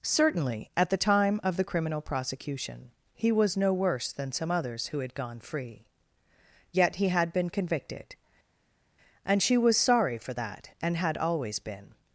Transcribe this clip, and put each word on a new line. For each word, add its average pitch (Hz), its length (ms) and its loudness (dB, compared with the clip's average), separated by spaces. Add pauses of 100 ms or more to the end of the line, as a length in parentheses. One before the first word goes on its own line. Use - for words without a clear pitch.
Certainly, 139 720 0
at 180 140 2
the 190 80 2
time 202 460 2
of 180 140 0
the 185 60 0
criminal 160 380 -2
prosecution 131 920 -6 (220)
he 226 180 2
was 214 240 4
no 196 160 2
worse 180 400 0
than 135 200 -6
some 165 180 -4
others 135 380 -2
who 151 100 -4
had 131 160 -4
gone 120 260 -8
free. 117 460 -10 (840)
Yet 175 260 2
he 190 120 2
had 170 240 2
been 175 160 0
convicted, - 680 -4 (1120)
and 196 180 2
she 247 140 4
was 233 180 6
sorry 202 420 2
for 127 160 -8
that 110 360 -8 (120)
and 170 140 0
had 165 220 0
always 151 420 0
been. 101 360 -12 (200)